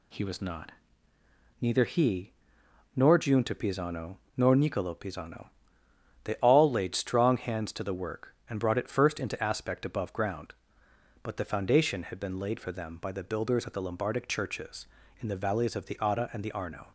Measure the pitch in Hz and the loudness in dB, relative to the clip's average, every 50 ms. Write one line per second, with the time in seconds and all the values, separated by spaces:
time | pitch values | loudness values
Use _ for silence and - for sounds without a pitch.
0 | _ _ - - 104 98 90 - 101 90 85 80 - - - _ _ _ _ _ | _ _ -6 -6 -4 -4 -4 -6 -6 -6 -6 -8 -12 -16 -20 _ _ _ _ _
1 | _ _ _ _ _ _ _ _ _ _ _ _ 123 120 113 127 120 - - 175 | _ _ _ _ _ _ _ _ _ _ _ _ -2 2 4 4 2 2 2 2
2 | 156 120 95 90 98 - _ _ _ _ _ _ _ _ _ _ _ _ _ 127 | 2 2 2 0 -6 -10 _ _ _ _ _ _ _ _ _ _ _ _ _ 4
3 | 131 147 170 165 - 139 139 131 117 - 107 - - 101 92 95 90 87 85 82 | 6 6 6 6 4 4 4 4 2 0 -4 -2 -2 -2 -2 -2 -4 -6 -6 -6
4 | 80 87 95 - _ _ _ - 123 127 131 135 147 151 - 107 92 90 82 - | -8 -10 -12 -14 _ _ _ 2 4 6 6 6 4 2 0 -2 -2 -2 -6 -6
5 | - 98 - 92 82 85 - - - - _ _ _ _ _ _ _ _ _ _ | -10 -10 -8 -8 -10 -10 -12 -16 -16 -18 _ _ _ _ _ _ _ _ _ _
6 | _ _ _ _ _ - 110 - - 123 127 143 160 147 123 107 95 90 - - | _ _ _ _ _ -6 -2 4 6 8 8 8 8 6 4 0 -2 -2 -4 -6
7 | - - - 120 120 127 127 117 - - 113 110 107 104 - - 104 101 92 90 | -4 0 4 4 6 6 4 2 -2 -4 -2 -2 -4 -4 -6 -6 -4 -4 -4 -4
8 | 92 82 - - - - _ _ _ - 117 104 113 110 110 123 - - - - | -6 -8 -8 -12 -14 -20 _ _ _ -8 -6 0 2 2 2 2 -2 -2 2 4
9 | 139 151 - - 139 107 - - 113 107 107 - - - 90 - - 95 - 101 | 4 4 4 0 -6 -6 -4 -2 -2 -2 -2 -4 -4 -6 -8 -6 -8 -6 -4 -4
10 | 90 - - - 110 101 87 78 76 - - _ _ _ _ _ _ _ _ _ | -4 -4 -2 -2 -2 -2 -2 -8 -12 -18 -20 _ _ _ _ _ _ _ _ _
11 | _ _ _ _ _ 120 - - 110 - - 101 98 95 131 156 156 - - 92 | _ _ _ _ _ -10 -6 -6 -4 -2 -2 -2 2 4 4 4 4 2 -4 -6
12 | 85 - - 95 101 95 95 92 98 101 113 - - 92 87 92 85 82 82 85 | -8 -10 -8 -8 -6 -6 -6 -6 -4 -4 -6 -6 -6 -8 -8 -8 -10 -10 -10 -8
13 | - 95 95 98 90 - 107 107 110 117 123 120 - - - 101 95 90 90 - | -8 -8 -8 -8 -6 -4 -4 -2 0 0 0 0 0 -4 -6 -6 -6 -6 -6 -4
14 | 104 104 113 123 - - - - 101 - - - 85 - - - - - - - | -4 -2 -2 -4 -4 -4 -4 -4 -4 -4 -6 -10 -12 -12 -14 -16 -18 -18 -20 -20
15 | - - - - - 107 101 95 98 98 101 113 120 113 - 104 92 - 104 - | -20 -20 -14 -10 -6 -6 -4 -2 -2 0 0 0 0 0 -2 -4 -6 -6 -6 -2
16 | 110 104 101 107 123 - - 107 98 110 - 104 92 85 78 - - - | 0 0 0 0 -2 -4 -6 -8 -8 -6 -6 -6 -8 -8 -10 -12 -16 -18